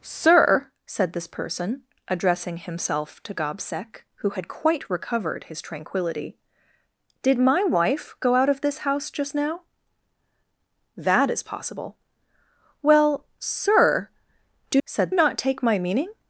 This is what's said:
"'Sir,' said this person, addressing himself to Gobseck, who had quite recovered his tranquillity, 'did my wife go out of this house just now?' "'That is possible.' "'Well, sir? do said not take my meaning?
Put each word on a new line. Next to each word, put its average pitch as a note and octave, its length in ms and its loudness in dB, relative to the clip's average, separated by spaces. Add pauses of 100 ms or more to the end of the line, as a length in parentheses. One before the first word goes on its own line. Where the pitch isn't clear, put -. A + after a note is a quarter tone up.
"'Sir,' - 680 4 (140)
said F3 280 -2
this E3+ 140 -6
person, F3+ 560 -6 (240)
addressing F3 500 -2
himself E3 680 -6
to G#3 100 -12
Gobseck, D#3+ 720 -8 (120)
who G3+ 160 -2
had F#3+ 160 -8
quite - 420 -2
recovered - 560 -4
his - 160 -12
tranquillity, E3 760 -6 (840)
'did C4 160 4
my B3+ 260 4
wife G#3+ 560 0
go B3 160 2
out C4 140 4
of C#4 120 0
this C#4+ 180 -2
house C#4+ 320 -4
just C#4+ 240 -6
now?' D4+ 260 -2 (1400)
"'That F#3 320 2
is - 140 -4
possible.' - 540 -10 (840)
"'Well, D4+ 440 4 (120)
sir? G3+ 720 2 (600)
do C4+ 140 4
said F3 280 -2
not E4 240 2
take C4+ 260 -2
my A3 160 2
meaning? G#3 320 -2 (180)